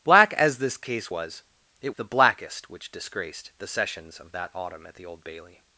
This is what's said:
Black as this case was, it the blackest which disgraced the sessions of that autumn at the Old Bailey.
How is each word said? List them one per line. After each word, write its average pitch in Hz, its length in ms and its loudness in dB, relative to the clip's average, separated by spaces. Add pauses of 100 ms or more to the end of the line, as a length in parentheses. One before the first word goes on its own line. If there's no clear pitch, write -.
Black 202 300 8
as 147 240 2
this 127 200 -4
case 117 340 -8
was, 82 340 -8 (380)
it 87 160 -8
the 117 80 -8
blackest 120 680 2
which - 220 -16
disgraced - 640 -10
the 101 100 -12
sessions 85 520 -6
of 80 120 -20
that 90 220 -8
autumn 87 320 -10
at 87 80 -20
the 90 120 -18
Old 85 180 -14
Bailey. 82 380 -18 (160)